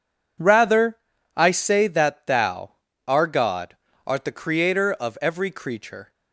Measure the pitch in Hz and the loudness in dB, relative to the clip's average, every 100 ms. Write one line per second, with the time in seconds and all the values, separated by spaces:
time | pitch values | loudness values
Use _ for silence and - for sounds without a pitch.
0 | _ _ _ _ 170 214 226 220 226 220 | _ _ _ _ 4 4 4 2 2 -4
1 | _ _ _ - 175 180 - 202 214 165 | _ _ _ 2 2 2 0 0 2 2
2 | 147 - - 127 104 90 98 _ _ _ | 0 -2 -2 0 0 -4 -14 _ _ _
3 | - 143 165 147 113 90 90 _ _ _ | -2 0 0 0 -2 -2 -10 _ _ _
4 | - 135 - - 160 160 175 185 202 - | -6 -6 -6 -10 -6 -2 0 0 -2 -4
5 | 120 107 151 170 190 - 143 113 - 98 | -8 -4 -6 -4 -8 -6 -10 -10 -10 -18
6 | 98 _ _ | -20 _ _